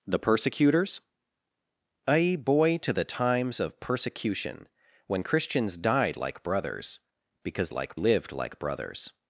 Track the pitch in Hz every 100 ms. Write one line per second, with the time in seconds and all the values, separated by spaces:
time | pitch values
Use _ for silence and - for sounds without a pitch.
0 | - 92 - 110 135 - 143 160 202 -
1 | _ _ _ _ _ _ _ _ _ _
2 | - 151 175 175 127 143 160 165 - 92
3 | 85 - 123 123 127 120 85 - - 127
4 | 123 - 113 98 - - - _ _ _
5 | - 98 - 160 - 135 107 85 104 131
6 | 101 64 67 - 87 95 76 50 - -
7 | _ _ _ _ 90 - 85 60 67 -
8 | 104 101 - 67 62 - 73 69 50 50
9 | - _